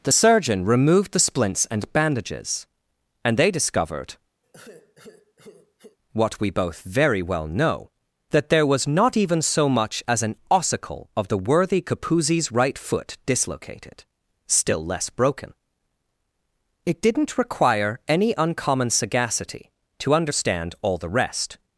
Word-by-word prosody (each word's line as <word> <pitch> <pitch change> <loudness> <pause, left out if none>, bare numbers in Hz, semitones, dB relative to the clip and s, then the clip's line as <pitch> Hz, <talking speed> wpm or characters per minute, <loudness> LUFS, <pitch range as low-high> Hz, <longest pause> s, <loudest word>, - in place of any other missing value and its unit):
The 135 - +3
surgeon 140 - +5
removed 150 - +4
the 190 - -2
splints 125 - +3
and 105 -3 -6
bandages, 155 -6 -2 0.6
and 115 -1 +2
they - - +5
discovered, - - -2 2.0
what 110 -1 -2
we 105 - 0
both 85 -2 -4
very 105 +1 +1
well 85 -3 -4
know, 75 - -2 0.4
that 150 -1 +1
there 160 -2 +5
was 140 -2 +1
not 210 - +3
even 175 -7 +1
so 145 0 +3
much 110 -5 -1
as 120 -1 +1
an 110 0 -4 0.2
ossicle - - -1
of 110 -3 -2
the 105 - -1
worthy 175 - +1
Capuzzi's 165 -2 0
right 125 +3 +1
foot - - -6
dislocated, - - -4 0.4
still 80 - +3
less 90 +1 -4
broken. - - -2 1.3
It 170 - -3
didn't 275 +7 +1
require 120 - +1
any 195 +10 +2
uncommon 145 -6 -1
sagacity 120 -1 -1 0.3
to 145 - +2
understand 110 - -1
all - - -1
the - - -2
rest." - - -4
135 Hz, 130 wpm, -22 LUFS, 110-165 Hz, 2.0 s, surgeon